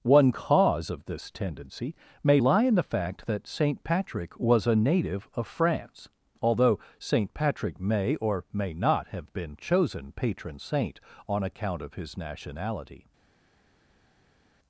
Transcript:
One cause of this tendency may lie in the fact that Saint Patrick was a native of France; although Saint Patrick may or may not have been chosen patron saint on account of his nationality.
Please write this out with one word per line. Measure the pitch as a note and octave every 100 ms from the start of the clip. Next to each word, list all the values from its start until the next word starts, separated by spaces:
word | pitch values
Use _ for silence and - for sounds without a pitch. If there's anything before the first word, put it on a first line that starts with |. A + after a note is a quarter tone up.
One | B2 D3 C3
cause | - - D3+ F#3 E2 E2
of | D#2+ -
this | D#2+ -
tendency | - F#2+ C#2+ C#2 - B2+ - - _
may | C#3+
lie | C#3+ B2 F#3
in | B3+
the | G3+
fact | - G#2 F2 F#2 -
that | G#2+ -
Saint | - D3 C#3+
Patrick | - E3+ F#3+ G#2 F2 -
was | A#2 A#2 A#2+
a |
native | A2 A#2 F#3 F#2 F#2+ -
of | - A2+
France; | - E3 C#3+ A2 - - _ _ _
although | A#2 A2+ B2 G2+ - _
Saint | - C3+ G2+
Patrick | - D3 - G2 -
may | F#2+ G#2+ G2 D3+
or | A2 F#2+ -
may | G#2 G2
not | D#2+ B2 B2 -
have | F#2 D#2+
been | F#2+ D#2+
chosen | D2 - F#3 D#3+ F2 C#2
patron | - B2 - E2+ C#2+
saint | - D3 F#2+ - - - -
on | G2+
account | F#2+ - G#2 E2+
of | D2
his | - D#2 -
nationality. | D#2 D2 - D2 G#2 G2+ C#2+ C2+ _ _ _ _ _ _ _ _ _ _ _ _ _ _ _ _